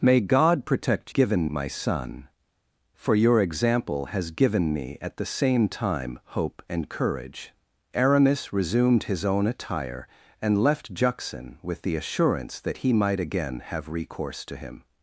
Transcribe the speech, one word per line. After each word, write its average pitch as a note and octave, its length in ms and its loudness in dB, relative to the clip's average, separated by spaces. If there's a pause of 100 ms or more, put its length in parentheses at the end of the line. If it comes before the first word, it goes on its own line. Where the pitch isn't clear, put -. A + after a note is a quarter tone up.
"May B2+ 160 6
God C3+ 460 2
protect - 480 -2
given, G2 420 2
my C#2+ 180 -2
son; C#2 640 -4 (640)
for - 200 0
your A2+ 280 6
example F2 680 0
has F2+ 240 -4
given F#2 420 2
me C#2 280 -4
at - 160 -8
the G2+ 80 -4
same B2+ 420 2
time C#2+ 500 -4 (100)
hope - 420 -4
and E2+ 180 -2
courage." C#2 680 -6 (400)
Aramis C#3 600 4
resumed G#2+ 500 4
his F#2 220 -2
own G2+ 220 2
attire C#2 600 -6 (340)
and G#2+ 220 2
left D3 300 0
Juxon C#2+ 680 -4
with E2+ 200 -6
the E2+ 160 -2
assurance D2+ 640 -2
that - 160 -4
he B2+ 160 0
might G2+ 260 2
again D2+ 460 -4
have D#2 240 -8
recourse D#2 560 -6
to C#2+ 100 -10
him. C2 300 -12 (180)